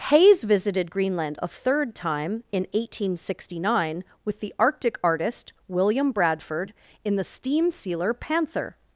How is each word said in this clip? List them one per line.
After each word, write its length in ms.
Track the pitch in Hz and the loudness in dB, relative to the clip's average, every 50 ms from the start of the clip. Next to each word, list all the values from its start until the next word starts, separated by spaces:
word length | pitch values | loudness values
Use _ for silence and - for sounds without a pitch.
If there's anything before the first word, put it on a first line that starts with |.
| - - | 2 4
Hayes 340 | 285 311 359 403 403 - - | 6 8 10 10 8 8 6
visited 460 | 208 214 190 180 208 180 190 175 170 | 2 2 2 2 0 0 -2 -2 -2
Greenland 480 | - 196 190 190 185 175 160 147 151 - - | -2 -2 -2 0 0 -2 -2 -4 -4 -6 -6
a 40 | |
third 460 | 165 - - - 254 277 302 294 240 220 | -8 -8 -4 -2 0 0 0 -2 -4 -6
time, 500 | - - 165 151 147 151 175 214 226 - _ | -6 -4 -2 -2 -2 -2 -4 -4 -6 -6 _
in 140 | - 185 185 - - | -4 -4 -4 -2 -2
eighteen 420 | 220 233 - - - 208 190 180 | -4 -4 -4 -6 -4 -2 -2 -2
sixty 440 | 175 - - 185 - - - 180 165 | -2 -4 -6 -6 -8 -8 -10 -8 -4
nine, 440 | 170 202 240 208 165 160 156 175 190 _ - _ _ | -2 0 0 0 0 -2 -4 -8 -10 _ -20 _ _
with 140 | 214 208 _ | -6 -6 _
the 120 | - 202 - | -8 -8 0
Arctic 400 | - 220 277 294 _ - 233 - - - | 2 0 0 2 _ -4 -4 -2 0 0
artist, 500 | 170 165 151 160 220 247 - - - _ _ _ | 0 0 0 -2 -4 -4 -6 -10 -12 _ _ _
William 440 | - 185 180 190 208 226 262 285 277 | -6 -2 0 0 2 2 0 0 0
Bradford, 640 | - 208 180 160 160 156 - - 156 160 190 - - _ _ - - _ _ | 0 2 2 2 0 -2 -4 -6 -6 -6 -6 -8 -12 _ _ -20 -20 _ _
in 120 | 208 202 | -2 -2
the 60 | 196 185 | 0 -2
steam 460 | - - - - 262 285 311 330 349 | -4 -6 -6 -4 -2 0 2 2 0
sealer 420 | - - - 190 175 165 170 208 | 0 -2 -4 -4 -4 -2 -2 -2
Panther. 640 | 247 - - - 302 339 330 - - 185 127 - - _ _ _ _ | -4 -4 -4 -4 -2 -2 -2 -2 -4 -6 -6 -6 -10 _ _ _ _